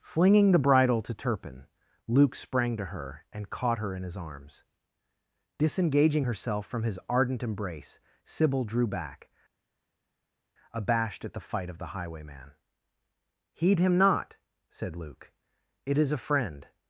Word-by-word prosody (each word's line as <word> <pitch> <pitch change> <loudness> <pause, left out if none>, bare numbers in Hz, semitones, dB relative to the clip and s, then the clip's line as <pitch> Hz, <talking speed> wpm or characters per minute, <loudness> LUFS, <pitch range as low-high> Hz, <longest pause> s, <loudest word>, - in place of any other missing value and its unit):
Flinging 200 +4 +5
the 175 - +6
bridle 130 -4 +5
to 115 +2 -7
Turpin, 100 - -6 0.4
Luke 135 +3 +5
sprang 120 -2 -1
to 105 - -5
her, 70 -6 -10
and 105 -1 -9
caught 120 -2 -1
her 100 -3 -4
in 95 0 -7
his 90 +1 -8
arms. 70 -5 -12 1.0
Disengaging 155 -2 +3
herself 110 -4 -3
from 115 +2 -5
his 110 -5 -3
ardent 125 0 +1
embrace, 100 -8 -6 0.2
Sybil 135 -5 +1
drew 120 +2 0
back, 85 -9 -8 1.4
abashed 115 0 -1
at - - -7
the - - -8
fight 90 -1 -6
of 85 - -13
the - - -8
highwayman. 75 -7 -10 1.0
"Heed 180 +3 +3
him 180 0 +4
not," 195 +1 +3 0.3
said 80 - -8
Luke; 75 -6 -13 0.5
"it 140 0 0
is 150 -1 +3
a 150 - 0
friend." 115 - -2
115 Hz, 140 wpm, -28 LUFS, 90-140 Hz, 1.4 s, the